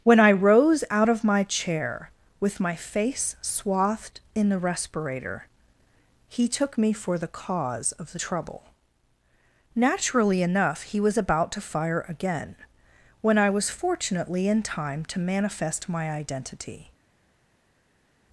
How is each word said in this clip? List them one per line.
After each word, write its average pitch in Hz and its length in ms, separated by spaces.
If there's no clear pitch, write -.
When 233 160
I 214 120
rose 220 580
out 214 200
of 226 140
my 202 200
chair, 156 640
with 202 200
my 175 140
face - 680
swathed 196 800
in 208 160
the 196 80
respirator, 156 880
he 240 200
took 277 280
me 220 160
for 180 280
the 175 80
cause 131 720
of 156 120
the 170 60
trouble. - 560
Naturally 226 680
enough, 175 420
he - 180
was 208 160
about 175 340
to 208 100
fire 165 460
again, 175 480
when 220 160
I 202 120
was 202 200
fortunately 185 800
in 214 160
time 151 460
to - 100
manifest 185 720
my 165 200
identity. 143 800